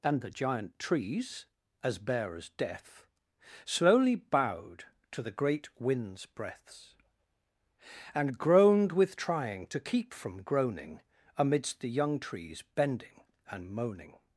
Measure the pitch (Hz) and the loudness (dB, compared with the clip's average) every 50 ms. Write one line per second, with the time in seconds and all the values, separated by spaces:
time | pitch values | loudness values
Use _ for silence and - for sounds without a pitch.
0 | - 151 147 131 123 107 110 - 131 131 131 113 104 - _ _ - - 180 147 | 2 2 0 0 -2 -6 -6 -4 -2 -2 -2 -2 -4 -10 _ _ -2 0 0 0
1 | 95 98 143 226 254 - - - - _ _ _ _ _ _ _ - 131 110 92 | 0 -2 -4 -6 -6 -8 -12 -16 -18 _ _ _ _ _ _ _ -4 -4 -4 -2
2 | 104 117 127 120 110 92 85 85 - - _ - 135 90 87 - - - - - | -4 -2 -2 -2 -2 -4 -6 -10 -12 -14 _ -6 -6 -6 -6 -12 -14 -20 -20 -20
3 | - _ _ _ _ _ _ _ _ - - - - - - - 170 175 214 254 | -20 _ _ _ _ _ _ _ _ -20 -20 -20 -10 -8 -2 4 6 6 8 8
4 | 262 254 247 - - _ - 139 131 110 92 82 - - - - - - _ _ | 6 4 2 0 0 _ 2 2 2 2 -2 -6 -10 -14 -16 -18 -20 -20 _ _
5 | _ _ - - 120 117 92 - 143 143 151 147 - - _ _ 117 127 135 123 | _ _ -10 -8 -8 -8 -4 -2 0 0 0 -2 -6 -14 _ _ -2 0 0 0
6 | 113 98 95 - - _ _ - 110 92 - - _ - - - - - _ _ | -2 -8 -10 -14 -16 _ _ -10 -10 -10 -10 -14 _ -20 -20 -20 -20 -20 _ _
7 | _ _ _ _ _ _ _ _ _ _ _ _ _ _ _ _ _ - - - | _ _ _ _ _ _ _ _ _ _ _ _ _ _ _ _ _ -20 -20 -18
8 | - - - 147 143 139 127 - - 151 170 190 202 208 208 208 208 180 160 185 | -18 -8 -4 -2 -2 -2 -2 -2 4 6 8 10 10 10 8 6 4 2 4 4
9 | 196 185 - - - - 170 156 131 110 101 95 87 - - 139 - - - 247 | 2 2 2 -6 -4 -2 -2 -2 -2 -4 -6 -8 -8 -6 -6 -6 -4 0 -2 -2
10 | 226 _ - - - 110 90 95 95 - 143 139 131 123 101 78 67 - - - | -2 _ -14 -10 -10 -10 -10 -10 -4 0 2 2 2 2 -2 -6 -10 -14 -16 -18
11 | _ _ _ _ _ _ _ - 143 139 147 147 147 - - _ - 123 117 139 | _ _ _ _ _ _ _ 0 2 2 2 2 0 -4 -8 _ -8 -4 0 0
12 | 147 147 147 139 - - - 95 82 80 80 - - _ _ - 143 143 131 110 | 0 0 0 -4 -4 -8 -10 -10 -10 -12 -14 -16 -16 _ _ 0 0 2 0 -4
13 | - - _ - _ _ _ _ _ - - 95 87 90 101 110 120 117 101 87 | -6 -12 _ -20 _ _ _ _ _ -12 -12 -12 -10 -10 -6 -6 -6 -6 -6 -10
14 | 78 76 - - _ _ _ | -14 -18 -20 -20 _ _ _